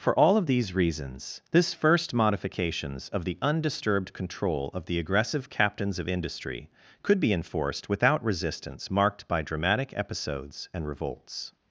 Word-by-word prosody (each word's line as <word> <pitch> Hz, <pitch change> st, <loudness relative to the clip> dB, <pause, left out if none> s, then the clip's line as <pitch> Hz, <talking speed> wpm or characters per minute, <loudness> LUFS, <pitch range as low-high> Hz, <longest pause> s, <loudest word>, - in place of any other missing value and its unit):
For -, -, +2 dB
all 195 Hz, -, +8 dB
of 210 Hz, -6 st, +3 dB
these 125 Hz, -8 st, +1 dB
reasons 75 Hz, -8 st, -2 dB
this 170 Hz, +1 st, +5 dB
first 165 Hz, +1 st, +4 dB
modifications 95 Hz, -, 0 dB
of -, -, -3 dB
the 90 Hz, 0 st, -4 dB
undisturbed 145 Hz, -, 0 dB
control 70 Hz, -6 st, -3 dB
of 90 Hz, -3 st, -7 dB
the 85 Hz, -, -1 dB
aggressive 110 Hz, -, 0 dB
captains 100 Hz, -2 st, +1 dB
of -, -, -4 dB
industry 90 Hz, -2 st, -5 dB, 0.3 s
could 205 Hz, -1 st, +5 dB
be 115 Hz, -, +3 dB
enforced 85 Hz, -5 st, -2 dB
without 125 Hz, +9 st, +4 dB
resistance 100 Hz, -7 st, -3 dB
marked 100 Hz, +1 st, +2 dB
by 85 Hz, -2 st, 0 dB
dramatic 90 Hz, -, 0 dB
episodes 75 Hz, -9 st, -5 dB
and 80 Hz, -4 st, -5 dB
revolts. 75 Hz, -2 st, -7 dB
100 Hz, 150 wpm, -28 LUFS, 85-125 Hz, 0.3 s, all